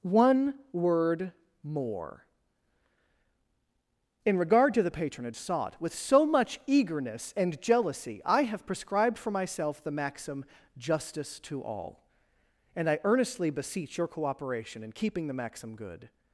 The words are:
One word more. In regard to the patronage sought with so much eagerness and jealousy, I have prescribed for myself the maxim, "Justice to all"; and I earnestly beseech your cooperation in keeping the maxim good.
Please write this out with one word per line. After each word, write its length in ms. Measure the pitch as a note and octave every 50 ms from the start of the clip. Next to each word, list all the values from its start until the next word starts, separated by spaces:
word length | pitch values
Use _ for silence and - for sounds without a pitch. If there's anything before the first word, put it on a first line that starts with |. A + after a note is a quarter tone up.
One 540 | - F3+ F#3 A3 A#3+ C4 C4 C4 C4+ C#4 C4+ - - _ -
word 580 | F3 E3+ F3 E3+ E3 E3 E3 E3 E3 F#3 F3+ - _ _ _ _ _ -
more. 640 | D3 D3+ C#3+ C3 A#2 G#2 F2+ E2 C#2 - - _ _ _ _ _ _ _ _ _ _ _ _ _ _ _ _ _ _ _ _ _ _ _ _ _ _ _ _ _ _ _ _ _ _ _ _ _ _ _ _ _
In 140 | G#3+ G3
regard 360 | F3+ F3 E3 G#3+ A#3 C4 C#4+ G#3
to 80 | A#3 F#3+
the 80 | E3+
patronage 460 | - - E3+ C#3+ - - B2 A#2+ A#2
sought 440 | - - - F3+ D3+ A2 - - -
with 140 | D#3+ E3 -
so 320 | - - - C4+ C#4 D#4
much 340 | D4+ D#4 C4+ A3+ - - - -
eagerness 680 | - C4+ C#4+ B3 D#3+ E3 D3 C3 A#2+ A2 A#2 - - -
and 240 | G#3 F#3 F3+ D#3 C3
jealousy, 640 | - - A3+ A#3+ A3 D#3+ B2+ - - B2 G#2+ G#2 -
I 180 | - G3 C4+ D4
have 220 | A3 G#3+ G3 -
prescribed 520 | - F#3 - - - G3 G3+ A3 A#3+ A3
for 120 | - - A3+
myself 520 | G3+ F#3+ F#3+ F3 - - D#3 D3+ C#3+ -
the 100 | _ D#3
maxim, 520 | D3 D3 C#3+ C#3 C#3 - - - C#3+ C#3 C3+ - - - _ _ _
"Justice 640 | C3+ A#2 D3 D#3+ D3 - - - D#3 C#3 - - -
to 220 | - - D#3 C3
all"; 460 | - A2 G#2+ G2+ E2+ - - _ _ _ _ _ _ _ _ _ _ _ _ _ _ _ _
and 160 | E3+ E3 D#3+
I 100 | D3+ - -
earnestly 460 | G3 A3+ C4 A#3+ - - - F3+ D#3
beseech 480 | C#3 C#3+ C#3 - - G3 D#3 - -
your 100 | - E3+
cooperation 760 | D#3+ - D#3+ D#3 C#3+ C3 - C#3+ C3 B2 A2+ A2 - - A#2 A2
in 100 | A2 -
keeping 340 | - A3 G#3+ - F3+ D#3+
the 60 | D3 C3
maxim 420 | B2+ A#2+ A2 - - - A2+ A2
good. 320 | G#2+ A2 F#2+ E2+ - - - _ _ _ _